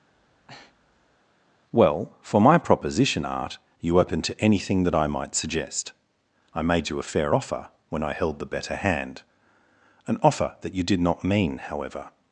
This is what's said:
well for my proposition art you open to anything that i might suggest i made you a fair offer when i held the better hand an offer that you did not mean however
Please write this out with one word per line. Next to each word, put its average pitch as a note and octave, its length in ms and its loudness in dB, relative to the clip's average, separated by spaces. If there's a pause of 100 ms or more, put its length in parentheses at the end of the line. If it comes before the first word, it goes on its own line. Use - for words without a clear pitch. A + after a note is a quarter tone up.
(1700)
well F#2 480 4
for - 180 2
my C#3+ 200 8
proposition D#2+ 680 2
art C2+ 320 -6 (240)
you E2+ 180 4
open - 240 2
to - 180 -8
anything G2+ 440 2
that E2+ 100 0
i D#2 140 2
might C#2 260 -6
suggest - 600 -6 (600)
i D#2+ 80 -4
made F2 280 0
you C#2+ 100 -4
a - 100 -10
fair D2+ 260 0
offer - 360 -4 (180)
when D2+ 160 -6
i D2 80 -4
held D2+ 280 -4
the D2 140 -10
better C#2+ 220 -6
hand C#2 460 -4 (840)
an A#2 160 -4
offer - 380 2
that F#2 160 -8
you F#2 80 -2
did F#2 160 2
not F2 240 0
mean F#2+ 360 0
however C#2 500 -10 (220)